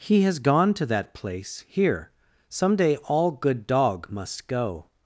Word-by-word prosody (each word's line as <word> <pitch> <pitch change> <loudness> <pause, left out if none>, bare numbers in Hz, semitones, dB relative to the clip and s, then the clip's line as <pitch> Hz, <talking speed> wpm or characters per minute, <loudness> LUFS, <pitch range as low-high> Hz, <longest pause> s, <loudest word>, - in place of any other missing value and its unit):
He 210 -2 +5
has 190 -5 +1
gone 155 +10 +5
to 160 -7 -3
that 110 -4 -2
place 95 -1 -9
here 195 -1 0 0.4
some 190 +3 +2
day 160 -7 +3
all 160 +4 +2
good 130 -7 -2
dog 130 -9 +1
must 100 -2 -8
go. 115 - -4
140 Hz, 165 wpm, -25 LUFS, -, 0.4 s, He